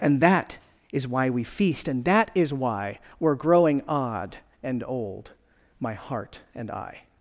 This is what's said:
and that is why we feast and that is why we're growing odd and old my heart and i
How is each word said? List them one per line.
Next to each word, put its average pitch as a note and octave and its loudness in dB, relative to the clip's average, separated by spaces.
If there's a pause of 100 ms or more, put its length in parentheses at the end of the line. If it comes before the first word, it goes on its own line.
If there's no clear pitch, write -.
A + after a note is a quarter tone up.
and C#3+ 4
that E3+ 4 (360)
is C3+ -4
why C3 0
we B2 -2
feast - -2
and C3 -2
that G#3 4
is D#3 2
why G#2+ -4 (180)
we're D#3 2
growing D#3 4
odd A#2 -4 (260)
and B2 -4
old A2 -8 (480)
my A2 -4
heart - -10 (140)
and A#2 -10
i - -12 (200)